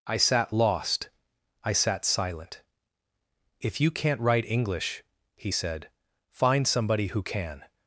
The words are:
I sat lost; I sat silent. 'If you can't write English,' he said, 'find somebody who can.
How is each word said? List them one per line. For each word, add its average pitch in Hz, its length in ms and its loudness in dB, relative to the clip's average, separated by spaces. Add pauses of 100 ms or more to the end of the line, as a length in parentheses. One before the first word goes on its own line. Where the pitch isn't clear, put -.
I 110 100 -2
sat 117 380 2
lost; 107 560 0 (540)
I 104 100 -2
sat 98 320 0
silent. 87 560 -4 (960)
'If - 220 -4
you 160 100 4
can't 147 300 -2
write 117 240 2
English,' 107 580 -2 (320)
he - 160 -6
said, 82 400 -4 (400)
'find 131 380 2
somebody 107 400 0
who 101 140 -2
can. 82 420 -6 (220)